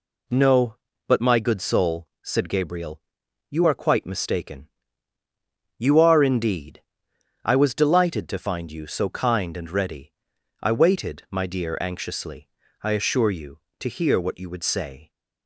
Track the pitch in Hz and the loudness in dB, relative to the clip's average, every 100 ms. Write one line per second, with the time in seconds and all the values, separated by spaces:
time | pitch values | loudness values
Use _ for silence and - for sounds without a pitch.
0 | _ _ _ 123 139 127 120 - _ _ | _ _ _ 2 6 4 2 -4 _ _
1 | - 131 123 120 113 101 - 110 90 82 | 0 2 4 4 2 -2 0 2 2 0
2 | - _ - - 85 98 85 87 82 73 | -8 _ -4 -4 -2 -4 -4 -6 -8 -10
3 | _ _ _ _ _ 147 165 139 - 123 | _ _ _ _ _ 0 0 0 0 0
4 | - 95 - 92 - 71 69 _ _ _ | -2 -8 -4 -4 -4 -14 -16 _ _ _
5 | _ _ _ _ _ _ _ _ 123 147 | _ _ _ _ _ _ _ _ 2 6
6 | 165 160 139 123 110 90 71 - _ _ | 6 6 4 2 0 -2 -6 -20 _ _
7 | _ _ _ _ - 135 139 - 147 180 | _ _ _ _ 0 2 2 2 2 4
8 | 180 120 82 95 - 87 82 78 76 - | 2 -2 -6 -6 -4 -4 -6 -10 -10 -4
9 | 98 - 123 113 90 85 82 95 92 73 | -4 0 0 0 -2 -6 -4 -2 -2 -8
10 | 69 _ _ _ _ _ 107 117 170 196 | -16 _ _ _ _ _ -2 4 4 2
11 | 90 76 _ 95 92 92 82 80 92 90 | -4 -10 _ -6 -4 -4 -4 -4 -4 -6
12 | - - 82 73 _ _ _ _ 107 107 | -8 -8 -10 -12 _ _ _ _ -4 -2
13 | - 127 110 90 73 71 _ _ 123 - | 0 0 0 -2 -10 -16 _ _ -8 -2
14 | 165 107 87 - 90 87 - 101 76 67 | 0 2 0 -6 -10 -8 -4 -4 -6 -12
15 | 78 _ _ _ | -20 _ _ _